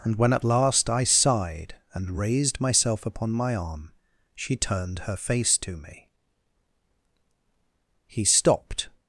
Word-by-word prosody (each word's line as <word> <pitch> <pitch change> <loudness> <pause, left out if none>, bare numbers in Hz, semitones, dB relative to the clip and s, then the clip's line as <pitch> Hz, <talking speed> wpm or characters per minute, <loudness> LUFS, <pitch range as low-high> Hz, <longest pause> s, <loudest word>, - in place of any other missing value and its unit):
And 115 -1 -3
when 120 +3 +2
at 125 - -2
last 120 +2 +2
I 120 +2 -1
sighed 95 - +2 0.2
and 95 0 -9
raised 125 +6 -1
myself 120 -4 +1
upon 115 +1 -6
my 120 +1 -3
arm 80 -4 -11 0.4
she - - -6
turned 90 -1 -5
her 100 0 -8
face 120 +1 +1
to 95 -3 -11
me" 75 -2 -20 2.0
He 110 - -7
stopped. 95 - +3
110 Hz, 130 wpm, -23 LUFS, 90-120 Hz, 2.0 s, stopped